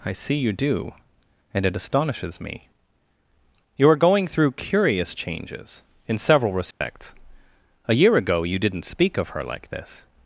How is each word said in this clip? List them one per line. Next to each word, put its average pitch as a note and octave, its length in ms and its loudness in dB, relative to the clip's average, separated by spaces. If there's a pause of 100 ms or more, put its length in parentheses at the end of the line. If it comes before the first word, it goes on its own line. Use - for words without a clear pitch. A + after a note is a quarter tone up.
"I G2+ 80 -4
see - 220 -4
you C3 160 0
do, A#2+ 420 -2 (600)
and G2 100 0
it F#2 120 0
astonishes C3 680 -2
me. - 280 -12 (1080)
You C3+ 120 6
are D#3+ 60 8
going F3+ 320 4
through D3+ 260 2
curious C3 600 0
changes, - 720 -10 (240)
in A2+ 100 -2
several A#2+ 360 4
respects. - 600 -6 (760)
A A2+ 60 4
year F#3 220 6
ago F2+ 280 2
you F2 140 -2
didn't F#2 280 -2
speak - 320 0
of F2+ 120 -4
her D2 140 -6
like B1 260 -10
this." - 380 -12 (180)